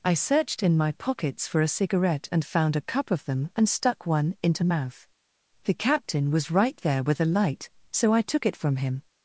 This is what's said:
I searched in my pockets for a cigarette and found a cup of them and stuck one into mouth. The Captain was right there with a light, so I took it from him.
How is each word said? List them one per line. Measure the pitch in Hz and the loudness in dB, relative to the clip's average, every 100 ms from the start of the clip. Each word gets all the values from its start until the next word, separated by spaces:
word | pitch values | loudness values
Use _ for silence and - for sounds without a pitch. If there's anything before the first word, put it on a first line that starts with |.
I | 185 | 0
searched | 170 - 285 - - | 0 2 0 0 0
in | 185 160 | 2 4
my | 156 | 2
pockets | - - 254 147 - - | -2 -4 -2 -4 -4 -2
for | 160 | 0
a | 156 | 0
cigarette | - 196 185 180 147 - | 0 0 2 2 0 -2
and | 170 | -2
found | 147 170 160 | 0 0 2
a | 151 | 0
cup | - 269 - | -2 -6 -2
of | 170 | -4
them | - 131 147 | -2 -4 -4
and | - 214 | 0 0
stuck | - 254 - 170 | 2 -2 -2 -2
one | 156 151 - | 0 0 0
into | 175 160 | -2 2
mouth. | 180 165 127 - _ _ _ _ _ _ | 0 0 -4 -8 _ _ _ _ _ _
The | - | -4
Captain | 190 233 294 - 147 143 | -2 0 -2 -2 -2 0
was | 160 147 | 0 0
right | 170 240 - | 2 0 0
there | 156 135 | -2 0
with | 131 147 | 0 0
a | |
light, | 165 185 190 - - - - | 2 2 0 -2 -12 -20 -10
so | - 220 | -2 2
I | 226 | 2
took | - 302 | 0 -2
it | 208 - | -2 -2
from | 147 135 | -2 0
him. | 131 131 _ _ | -2 -4 _ _